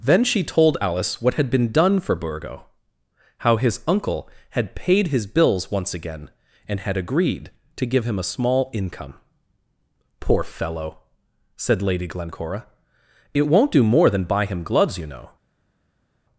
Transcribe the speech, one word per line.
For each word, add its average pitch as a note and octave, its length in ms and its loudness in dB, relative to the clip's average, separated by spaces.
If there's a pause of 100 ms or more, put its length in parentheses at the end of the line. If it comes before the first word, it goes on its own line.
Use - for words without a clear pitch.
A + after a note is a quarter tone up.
Then E3 200 4
she G#3 200 0
told D#3+ 360 2
Alice F2+ 420 -4
what B2 120 2
had C3+ 180 -2
been A#2+ 220 0
done F#3+ 260 2
for G2 160 -2
Burgo; D#2 540 -8 (720)
how A#2+ 180 2
his A2 320 0
uncle F#2+ 420 -2 (200)
had A#2 260 -4
paid F#3+ 320 2
his B2+ 180 0
bills A#2 460 2
once G2 200 -2
again, D#2+ 380 -10 (380)
and G2 140 -4
had F#2+ 140 -4
agreed B2 540 -2 (280)
to B2+ 80 -2
give A#2+ 180 0
him A2 160 -2
a - 140 -6
small B2+ 380 0
income. F2 480 -8 (1000)
"Poor F#2+ 240 2
fellow!" E2 560 -8 (560)
said G2+ 260 0
Lady F#2 240 0
Glencora, E2+ 640 -8 (680)
"it D3 140 2
won't A3 260 4
do C#3 80 6
more B2 260 6
than G2 160 2
buy G2+ 220 0
him F#2 180 -4
gloves, A2+ 360 0
you D#2+ 80 -8
know." B1+ 240 -14 (1080)